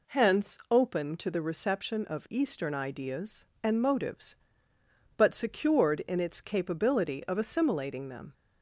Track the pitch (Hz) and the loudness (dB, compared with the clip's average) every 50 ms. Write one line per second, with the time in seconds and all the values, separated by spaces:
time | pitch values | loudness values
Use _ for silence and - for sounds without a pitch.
0 | _ _ - 277 240 196 185 202 202 - - - - _ 233 247 262 254 - 160 | _ _ 2 4 6 6 6 4 2 -2 -12 -20 -2 _ 4 4 4 4 0 -2
1 | 147 147 160 - - 196 160 170 156 160 165 - - 202 190 190 - - 226 220 | -2 -2 -6 -4 -4 -2 -2 -2 -2 -2 -4 -2 -2 -2 -2 -2 -4 -6 -4 -4
2 | 208 - 160 147 - - 190 247 285 - - - 170 151 147 139 135 135 139 135 | -4 -4 -6 -8 -8 -6 -2 -2 -2 -2 -4 -6 -4 -4 -4 -4 -4 -6 -6 -6
3 | 135 131 131 143 196 220 - - - _ _ _ - 220 220 226 240 269 277 254 | -6 -6 -4 -6 -6 -10 -12 -18 -20 _ _ _ -2 0 0 2 2 2 2 0
4 | 151 - - _ - - - _ _ _ _ _ _ _ _ _ _ _ _ _ | -2 -4 -6 _ -16 -18 -18 _ _ _ _ _ _ _ _ _ _ _ _ _
5 | _ _ _ - 220 196 - - - 220 - - - 302 311 285 175 151 151 147 | _ _ _ 6 6 6 6 0 -6 -6 -6 -2 0 2 4 6 6 4 2 0
6 | - - 185 175 175 165 - - _ - - 196 180 - 175 160 208 247 285 240 | -2 -4 -2 -2 -2 -2 -6 -10 _ -4 -4 -2 -2 -2 -2 0 0 2 2 2
7 | 175 - 135 139 - - 185 202 220 - - 330 330 294 196 147 135 139 135 127 | 0 -2 -4 -8 -6 -4 -4 -4 -4 -2 0 2 2 2 2 0 -4 -4 -6 -8
8 | 135 135 127 - - 143 - _ _ _ _ _ | -8 -8 -10 -12 -14 -14 -18 _ _ _ _ _